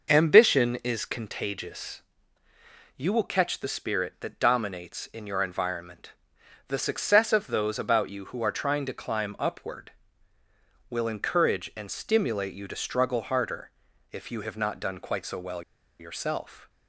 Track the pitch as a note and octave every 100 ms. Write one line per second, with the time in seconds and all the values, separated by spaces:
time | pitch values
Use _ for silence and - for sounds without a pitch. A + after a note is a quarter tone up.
0 | - D3 E3 F#3+ A#3 C#3 A#2+ A#2+ B2 A#2
1 | - - A2 - G#2+ G2 F2 - - -
2 | _ _ _ _ _ _ - - - -
3 | D3 A3 - - F3 - C#3 - A2+ G2
4 | F2+ _ A2 - B2 B2 G#2+ F2+ F2 -
5 | - A#2 G#2 G2 F#2+ F2+ F#2 F2+ F2 E2
6 | - - _ _ - - _ C3+ - B2+
7 | - G#3 A3+ G#3+ - A2+ G#2+ G#2+ A2 A#2
8 | E2 G2 F#2+ B2 A2 - C#3+ D3 C3 -
9 | - A2 G#2 G2+ D3+ - - D2+ - -
10 | _ _ _ _ _ _ _ _ _ A#2+
11 | A2+ G#2+ - F3 D3+ F#2+ - - G2+ -
12 | - A3 D3+ G#2 G2 F#2+ G2 F#2 - B2+
13 | B2+ A#2+ - C3 A2+ - - _ _ _
14 | _ G2 - A#2 G#2 G#2 G#2+ - G2+ F#2
15 | - G2+ - F#2+ F2+ F2+ F2 _ _ _
16 | E2 - D#3 D3+ - - - _